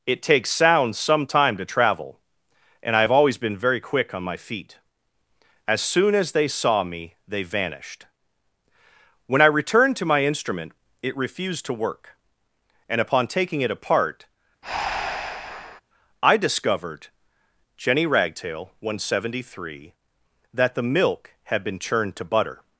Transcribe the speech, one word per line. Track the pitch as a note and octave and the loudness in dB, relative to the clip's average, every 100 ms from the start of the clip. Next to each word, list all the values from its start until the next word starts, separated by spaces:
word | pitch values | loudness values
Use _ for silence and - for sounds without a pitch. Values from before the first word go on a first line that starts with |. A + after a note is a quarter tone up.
| - | -4
It | B2 | -4
takes | - C#3+ - | 2 2 2
sound | - E3 E3 B2 | 4 6 6 2
some | G#2 - D#3 C#3 | -2 0 0 2
time | D3 C#3 G2 | 2 2 0
to | |
travel | F#2 - A#2 F#2+ C#2 - _ _ _ _ _ _ | -4 2 2 2 -8 -16 _ _ _ _ _ _
and | - | 0
I | A2+ | 2
have | A2 | 4
always | C3 D3 A2 | 6 4 2
been | A2+ G2 | -4 -2
very | B2 B2 | -2 -2
quick | - C#3 A#2 | -2 -2 -2
on | F#2+ | -6
my | F2+ E2+ | -6 -8
feet. | - G#2+ - - _ _ _ _ _ _ _ _ - | -8 -12 -12 -20 _ _ _ _ _ _ _ _ -2
As | G#2+ | -2
soon | - F3+ G#3 | 2 2 4
as | G3+ E3+ | 2 2
they | D#3 D3 | 0 0
saw | - C3 G#2+ | 0 2 2
me, | F2 E2+ E2 _ - | 0 -8 -12 _ -8
they | G2+ | -8
vanished. | F2 G#2 F2+ C#2 - - - _ _ _ _ _ _ _ _ _ _ _ - | -4 -4 -4 -6 -16 -20 -20 _ _ _ _ _ _ _ _ _ _ _ -2
When | C3+ | 6
I | D#3 D3+ | 6 4
returned | D3 A3+ C4 B3+ | 2 2 2 0
to | E3+ | 0
my | D3 | 2
instrument, | C#3+ D3+ - F2+ D#2+ _ _ _ | 0 -2 -6 -6 -8 _ _ _
it | B2+ | -8
refused | C3+ B2+ - F#3 E3 - | -6 -6 -6 -8 -6 -8
to | |
work, | A#2 G#2+ - - _ _ _ _ _ _ _ - | -6 -6 -6 -20 _ _ _ _ _ _ _ -4
and | A#2 | -2
upon | G#2+ C3 A#2 | 2 2 2
taking | F#3 F#3 D3+ | -2 -2 -2
it | B2 | -2
apart, | G2 - D#3 D#2+ - - _ _ _ - - - - - - - - - - - - _ _ _ _ | -4 0 2 2 -4 -20 _ _ _ -8 -6 -4 -4 -6 -8 -10 -12 -14 -16 -18 -20 _ _ _ _
I | B2+ G#3+ | 2 4
discovered | F3 - A#2+ F#2+ E2+ D2+ - _ _ _ _ _ _ _ | 2 -2 -2 -2 -4 -12 -18 _ _ _ _ _ _ _
Jenny | B2+ C3+ E3 | 0 0 2
Ragtail | B2 F2 - - D#2+ F#2 _ | 2 0 -4 -10 -10 -12 _
one | G#2+ | -8
hundred | G#2+ | -6
seventy | - G2 A2+ B2 B2 | -2 -2 -2 -8 -12
three | - E2 C#2+ D2+ _ _ _ _ _ _ | -12 -12 -12 -18 _ _ _ _ _ _
that | A#2 B2+ | 0 2
the | - | 2
milk | A#2+ D3 D3 F2+ - _ | 0 2 0 -2 -12 _
had | - A2 | -4 -4
been | G2 F#2 | -4 -8
churned | - A#2 G#2 - | -2 -2 -2 -6
to | |
butter. | F2 A2 E2 C2 _ | -2 0 0 -6 _